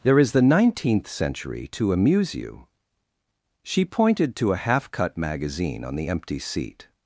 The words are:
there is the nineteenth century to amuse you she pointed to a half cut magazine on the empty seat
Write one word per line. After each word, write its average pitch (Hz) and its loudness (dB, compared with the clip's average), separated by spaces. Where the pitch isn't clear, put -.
there 135 4
is 143 4
the 131 4
nineteenth 151 4
century 64 -6
to 101 0
amuse 151 2
you 57 -12
she - -2
pointed 202 0
to 107 2
a 92 2
half 123 -2
cut - -4
magazine 76 -4
on 65 -8
the 78 -4
empty 78 -6
seat - -8